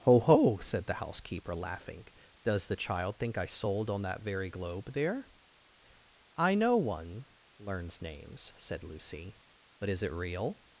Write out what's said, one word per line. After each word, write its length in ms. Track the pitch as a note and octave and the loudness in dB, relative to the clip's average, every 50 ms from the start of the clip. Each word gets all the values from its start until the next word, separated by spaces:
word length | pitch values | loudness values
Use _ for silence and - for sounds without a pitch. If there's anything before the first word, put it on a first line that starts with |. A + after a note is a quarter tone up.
| - | 10
"Ho! 140 | C3 B2 A#2+ | 10 8 8
ho!" 380 | - D#3 G3 D4+ D4 F#3 G#2+ | 10 8 8 8 8 6 4
said 300 | F#2 - - - F#2 F2 | 2 -2 -2 -2 -2 -2
the 80 | - - | -2 -4
housekeeper, 600 | - - D2+ - - - - F#2 E2+ - - F2 | -4 -4 -6 -6 -8 -6 -6 -8 -8 -6 -6 -6
laughing; 520 | E2+ F2+ F2 F2+ - - - - - A2+ - - - - - - - - | -4 -4 -6 -8 -8 -10 -12 -14 -14 -16 -20 -20 -20 -20 -20 -20 -4 0
"does 240 | A#2 G#2 G2 - | 0 2 2 0
the 80 | - G2+ | -2 -2
child 440 | - - - G2+ F2 F2+ F#2+ G#2+ - | -4 -2 -2 -2 -2 -2 -4 -4 -4
think 180 | B2 A#2 A2+ | -6 -4 -2
I 80 | - F2+ | -4 -4
sold 440 | - - - - G#2 G2 G#2 A2 G#2+ | -2 -2 -2 0 0 0 0 0 -2
on 120 | G2+ G2+ | -2 -2
that 200 | G2 F#2 F#2 - | -2 -4 -6 -4
very 280 | G#2 G#2 G2 F#2+ F#2+ F2+ | -4 -4 -4 -2 -4 -4
globe 440 | - F#2 F2+ F2 F2 F#2+ - - C3 | -6 -6 -6 -6 -6 -6 -8 -6 -4
there?" 340 | C#3+ D3 E3+ A3+ C#4 C4 - - - - - - - - - - - - - - - - - - - - - - | -2 0 0 -2 -4 -6 -12 -20 -20 -20 -20 -20 -20 -20 -20 -20 -20 -20 -20 -20 -20 -20 -20 -20 -20 -20 -12 -2
"I 200 | - E3 F#3 G3 | 0 2 4 4
know 200 | G#3 A3 A#3+ B3 | 4 4 4 4
one 480 | A3+ D#3 A2 F#2 D#2+ E2 E2+ F2+ A2+ C#3 - - - - - - - | 4 4 2 -2 -2 -6 -10 -10 -12 -12 -14 -20 -20 -20 -20 -20 -12
learns 420 | G#2 G2+ F#2+ F2+ F2 E2+ - - | -6 -4 -4 -4 -4 -6 -6 -8
names," 520 | E2 D#2+ D#2 D2 D2+ D#2 - - - - - | -8 -10 -10 -12 -14 -14 -6 -4 -4 -4 -4
said 260 | - - - F2 - - | -4 -4 -4 -4 -6 -8
Lucy; 520 | - D#2+ D#2 - - - D2 E2+ F#2+ - - - - - - - - - - | -12 -8 -4 -4 -4 -4 -4 -10 -14 -16 -18 -20 -20 -20 -20 -20 -20 -12 -6
"but 100 | G2+ G2+ | -2 -2
is 120 | F#2+ F2+ | 0 0
it 100 | G#2 D#2+ | 0 -2
real?" 460 | C#2 F2 F2+ F2 F2 F2 G#2 C3+ G#3 - - - - - | -2 -4 -4 -4 -4 -2 -4 -4 -4 -8 -16 -20 -20 -20